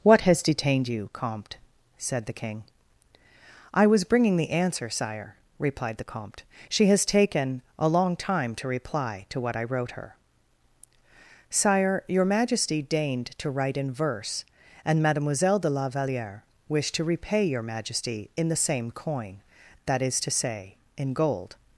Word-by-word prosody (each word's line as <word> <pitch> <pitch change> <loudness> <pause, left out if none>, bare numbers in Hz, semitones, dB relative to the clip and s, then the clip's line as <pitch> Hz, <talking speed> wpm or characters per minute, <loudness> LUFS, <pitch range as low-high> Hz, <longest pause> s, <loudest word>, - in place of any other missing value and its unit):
"What 220 +1 +10
has 175 -2 +5
detained 140 -4 +2
you, 110 -5 -5
comte?" 110 -5 -7 0.4
said 125 -4 -3
the 115 - -8
king. 110 -1 -9 1.1
"I 200 +4 +6
was 215 -2 +6
bringing 230 -1 +4
the 160 -3 0
answer, 165 -6 0
sire," 105 -1 -5 0.2
replied 135 -6 -3
the - - -8
comte. 110 -1 -12 0.3
"She 215 - +5
has 200 -1 +6
taken 150 -11 +2
a 155 - +2
long 175 +2 +3
time 145 - -2
to 135 - -7
reply 125 -5 -4
to 135 - -5
what 120 -2 -3
I 115 - -3
wrote 125 0 -4
her." - - -14 1.3
"Sire, 195 -2 +3
your 185 +1 +3
majesty 210 -6 +2
deigned 135 -4 -3
to 150 - -3
write 135 0 -2
in 135 -1 -3
verse, 125 -6 -3 0.4
and 155 0 +3
Mademoiselle 150 +6 +3
de 170 -5 0
la 135 -1 -1
Valliere 125 -6 -5 0.3
wished 150 -2 0
to 165 - +1
repay 170 +6 0
your 130 - -1
majesty 110 -1 -5
in 165 0 +1
the 165 - 0
same 125 -8 +1
coin; 115 -9 -7 0.4
that 130 -1 0
is 130 0 +1
to 145 - -2
say, 105 -8 -2 0.2
in 135 -2 -4
gold." 150 -1 -1
140 Hz, 160 wpm, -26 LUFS, 120-170 Hz, 1.3 s, What